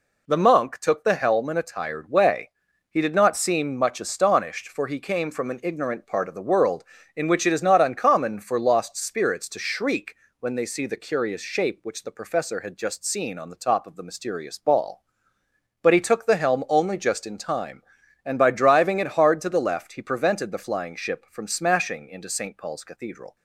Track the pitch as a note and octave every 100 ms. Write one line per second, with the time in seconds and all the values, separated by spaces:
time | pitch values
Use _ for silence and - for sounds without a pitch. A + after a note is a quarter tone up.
0 | _ _ - D3+ G#3 G#3+ A#2 - - -
1 | A3 F3 B2 A2+ C3+ E3 E3 - D#2+ D#2
2 | D#2 D#3+ F#3 C2 B1 _ _ _ _ D#3+
3 | D#3 F3 G3+ G#3 - E3+ D3 B2+ B2+ -
4 | G#2+ - F#3+ E3 E2+ - - - C3+ C#3
5 | - F#3 D#3+ D3 B2+ B2+ F3 D#3+ C3+ A#2
6 | _ G2+ F#2 F2 G#2 F#3+ A#2 E2+ _ -
7 | _ - D#3 E3+ F3 D#3+ F3+ F#3 C#3 B2
8 | C4+ A#3 A#2+ G#2+ - A#2+ A#2+ A#2 - -
9 | - A3+ D#3 F2 - - - - B3+ D#3+
10 | - _ _ _ B2 B2 A#2 - C3 A2
11 | - D3 A2+ F#2 - - E3 F#2+ A2 -
12 | - - G#2+ E3+ - G2 G2+ F2+ G#2 -
13 | - G#3 C#3+ F2 E2 F2+ B2+ G#2 G2+ E2+
14 | F2 - B2 F2+ D2 - - C3 G#1+ -
15 | _ _ _ _ _ _ _ _ E3+ F3
16 | F3 A3+ - F#3+ D3 C3 C3+ D3+ F3+ F#3+
17 | B2 G2+ A2 G#2 - C#3 E2 C2 _ _
18 | _ _ C3+ C3+ C3 B2+ C3+ C#3+ E3+ G3
19 | G3 - D#3 D#3+ F3+ F3 A2 E2+ - -
20 | - B2+ D#3 G3+ A#2 G2 - G2+ F2 E2+
21 | - F2+ _ - G#2+ - E3+ F3+ - E2
22 | C#2+ F#2 F2+ - G2 - F2 D2+ - -
23 | A2+ C#2+ G#1 _